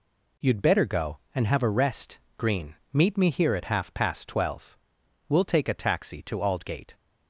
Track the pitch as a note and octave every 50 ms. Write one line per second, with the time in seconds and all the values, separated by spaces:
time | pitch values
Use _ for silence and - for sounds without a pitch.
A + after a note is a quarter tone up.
0 | _ _ _ _ _ _ _ _ - C3 A#2+ G2+ - D3+ G3 A3+ C#3+ G2 - F2
1 | D#2+ D2+ D2 - _ _ _ B2+ A#2 G2+ C#3 C#3 B2 A2+ G2+ A#2 C3+ C3+ - -
2 | - - - - _ _ _ - - A2+ G#2 F#2 D#2 D2 - _ _ _ - C#3
3 | E3 G#3 G3+ G3 F#3 F3 C#3 - F3 C3+ G#2+ F2 - - A#2 G2 F2 - _ -
4 | A2+ F2+ D#2+ - - - - G#2+ F2+ D#2+ C#2+ C2+ - - - _ _ _ _ _
5 | _ _ _ _ _ _ C#3 F3 F#3+ - - D#3 C#3 - G#2+ - - A2 F#2 E2
6 | - - - D2+ - - - F#2+ F#2 G2+ F#2+ E2+ - - E2 C#2 - - - _
7 | _ _ _ _ _